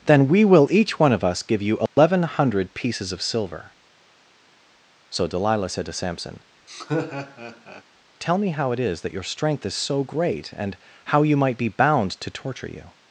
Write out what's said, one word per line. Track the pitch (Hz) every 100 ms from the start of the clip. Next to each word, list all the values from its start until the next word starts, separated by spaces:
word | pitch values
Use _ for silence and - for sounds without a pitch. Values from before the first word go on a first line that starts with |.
Then | - 147 135
we | 190
will | 214 180 143
each | 180 220 -
one | 151
of | 104
us | 92 90
give | - 110
you | 101 107
eleven | 113 - 160 185
hundred | 165 - 139 101 92
pieces | - 123 - 92
of | 90
silver." | - 117 95 78 - _ _ _ _ _ _ _ _ _ _ _ _ _ _
So | - 85
Delilah | 90 104 110 92
said | -
to | 85
Samson, | - 92 85 - - _ _ _ - - 160 156 139 135 120 117 113 - - _ _ _ _
"Tell | - 185
me | 202
how | 147 135
it | 120
is | 120 85
that | -
your | 95
strength | - - 156 143 98
is |
so | - - 139
great | 131 143 170 76 - -
and | 98 95 - - -
how | 147
you | 151 143
might | 135 117
be | 117
bound | - 139 147 95 -
to | -
torture | - 135 - 85
you?" | - 92 _ _